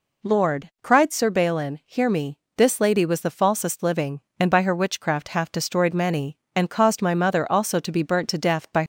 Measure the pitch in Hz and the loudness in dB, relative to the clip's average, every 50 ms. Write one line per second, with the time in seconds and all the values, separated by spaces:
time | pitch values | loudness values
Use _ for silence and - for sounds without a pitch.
0 | _ _ _ _ - 196 214 208 190 165 147 139 139 - _ _ - - 240 277 | _ _ _ _ -2 0 2 2 2 0 0 -4 -8 -12 _ _ 0 4 4 4
1 | 311 302 - - 233 220 180 185 175 170 170 160 147 139 143 151 _ _ - - | 4 2 0 -2 -2 0 2 2 2 2 0 -2 -4 -6 -8 -10 _ _ -4 -2
2 | 247 247 202 160 143 139 147 _ _ _ _ - 220 262 - - 214 208 208 202 | 0 2 0 0 -2 -4 -10 _ _ _ _ 2 2 2 4 2 2 2 2 2
3 | 175 160 170 165 - 170 - - 196 196 214 - - 170 - _ - 170 170 165 | 2 0 0 -2 -2 -6 -2 0 0 0 0 0 -4 -6 -6 _ -2 -2 -2 -2
4 | 151 139 143 139 _ _ _ _ 185 180 180 185 185 190 180 170 190 196 - - | -4 -4 -8 -12 _ _ _ _ 0 2 4 2 2 2 0 0 -2 -4 -4 -6
5 | - 175 151 147 - - - 180 165 - - 165 - - - 180 180 170 175 175 | -4 -4 -4 -4 -4 -4 -4 -4 -4 -2 -6 -6 -6 -2 0 0 0 2 0 0
6 | 175 180 170 147 139 143 - _ _ _ _ 185 180 170 - - 220 220 214 - | -2 0 -2 -2 -4 -6 -10 _ _ _ _ -2 -2 -2 2 2 2 2 2 0
7 | 202 175 175 175 175 190 190 170 147 - 165 196 220 - - 170 - - 160 165 | -2 -2 0 0 0 0 0 0 -2 0 0 -2 0 0 -4 -4 -4 -2 -4 -4
8 | 156 - 180 180 165 - - 156 - 175 165 160 - _ - 165 160 | -2 0 -2 -2 -2 -4 -6 -2 0 0 0 -2 -6 _ -2 -2 0